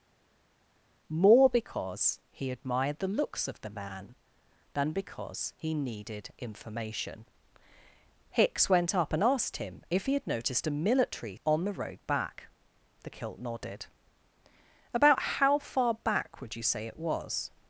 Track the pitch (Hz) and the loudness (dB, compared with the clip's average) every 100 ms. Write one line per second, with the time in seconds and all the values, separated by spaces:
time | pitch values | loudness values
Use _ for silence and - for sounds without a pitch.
0 | _ _ _ _ _ _ _ _ _ _ | _ _ _ _ _ _ _ _ _ _
1 | _ 160 196 247 269 247 - 110 95 95 | _ 4 8 10 8 4 -2 -4 -4 -2
2 | - - _ - 131 127 127 127 139 151 | -2 -4 _ -6 -6 -4 -2 0 0 0
3 | 190 214 302 - - 123 107 104 98 95 | -2 0 -2 -4 -8 -8 -10 -8 -10 -10
4 | 98 123 _ _ _ _ _ 143 147 165 | -14 -20 _ _ _ _ _ -2 -2 -2
5 | 190 - 98 - - _ 160 156 135 107 | -6 -10 -8 -8 -10 _ -2 -2 -2 -4
6 | 104 107 - - 117 107 113 113 110 110 | -8 -8 -10 -10 -10 -8 -8 -6 -6 -6
7 | - - 110 _ _ _ - - - _ | -8 -10 -16 _ _ _ -20 -20 -20 _
8 | _ _ _ - 208 - - 180 175 190 | _ _ _ 0 2 2 4 4 4 0
9 | 170 160 214 269 - - 101 92 - 190 | 0 2 2 2 -2 -6 -10 -10 -4 -2
10 | - 285 - 120 - 127 151 147 175 269 | 0 -2 0 -2 -2 -2 -2 0 2 2
11 | - - 113 92 - 156 190 175 101 92 | 2 -2 -8 -4 0 0 0 -4 -6 -8
12 | - 143 95 - - _ _ _ _ _ | -4 -2 -2 -8 -20 _ _ _ _ _
13 | - - 113 92 120 117 110 104 - _ | -14 -10 -10 -8 -8 -6 -8 -10 -14 _
14 | _ _ _ _ _ _ _ _ _ 233 | _ _ _ _ _ _ _ _ _ 4
15 | 294 294 - - 277 285 - 262 240 226 | 6 6 0 2 2 2 0 0 2 0
16 | - 202 - - 113 117 - 110 110 - | 0 -2 -4 -12 -10 -6 -4 -4 -6 -6
17 | 160 117 - - - _ | -4 -4 -4 -8 -8 _